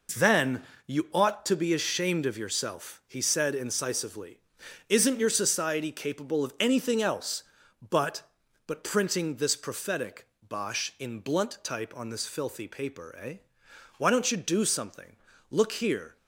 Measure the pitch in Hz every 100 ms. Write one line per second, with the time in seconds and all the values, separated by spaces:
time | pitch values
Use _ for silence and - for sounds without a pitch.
0 | - 117 185 196 131 123 - - - 143
1 | 156 175 208 208 - 175 170 160 - -
2 | 180 175 135 107 101 - 117 90 - -
3 | _ 131 117 160 147 139 123 - 127 123
4 | 113 104 87 - _ _ - - _ 226
5 | 254 247 220 - 190 - 160 156 151 147
6 | 147 143 139 156 139 - 226 262 - 226
7 | 208 107 - - - _ - _ 113 160
8 | 139 - - _ _ _ - 151 - 208
9 | 185 180 165 127 143 - - - - 175
10 | 107 - _ _ _ - 101 117 - -
11 | 131 113 131 165 220 - - 117 110 127
12 | 113 113 - - 135 - - - 139 110
13 | 82 - 110 185 _ _ _ - - _
14 | 156 247 - 214 - 185 214 - 104 -
15 | - _ _ - _ 170 214 - 233 113
16 | 80 _